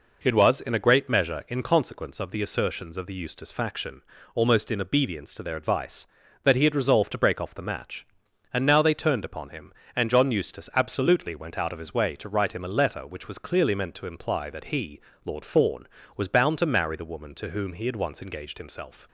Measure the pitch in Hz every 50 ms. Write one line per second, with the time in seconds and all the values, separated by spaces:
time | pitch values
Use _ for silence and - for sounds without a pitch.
0 | _ _ _ _ - 131 113 107 101 113 123 - - 127 117 107 - 120 123 135
1 | - - 120 101 85 82 82 - - - 123 127 123 - 170 160 123 - - -
2 | 82 69 - - 98 90 - 107 104 - - - 107 95 - - 92 82 82 92
3 | 90 90 95 92 85 76 - - 92 - - - 117 104 - - - 78 67 -
4 | _ _ - - - - _ 117 113 120 117 107 - - 117 98 95 - - 147
5 | 143 101 85 76 - - - - 92 85 80 80 - - 101 82 65 - - -
6 | - _ _ _ _ _ _ _ _ 139 127 127 147 151 147 143 123 139 131 110
7 | 101 - - 113 127 104 92 - 85 - - - 87 95 92 64 62 - - -
8 | - _ _ _ _ _ _ _ _ _ - 123 131 143 147 151 151 156 156 -
9 | - 160 139 110 85 - - 80 73 69 80 78 78 87 _ - - - - 127
10 | 120 110 123 123 135 139 117 101 87 - - - - - - - 131 - - -
11 | 131 156 180 - - - 80 71 78 - - 101 87 82 90 80 82 - - 120
12 | 110 90 73 - - 104 98 104 104 95 - 98 90 90 101 123 143 123 - 69
13 | 67 73 87 92 - - 98 - - - 175 180 165 117 101 98 95 85 - -
14 | - 90 85 - - - 101 82 73 73 - 80 - - - 143 104 76 73 -
15 | _ - _ _ _ - 76 76 - - - 160 135 87 67 62 58 - _ -
16 | - - _ - 101 90 - 123 127 147 160 - 175 160 123 95 85 78 80 78
17 | 85 80 82 76 76 73 - - - 85 85 104 101 95 85 87 113 123 123 107
18 | 90 78 71 - 95 98 82 78 76 73 - - 80 73 - - 73 67 - -
19 | - _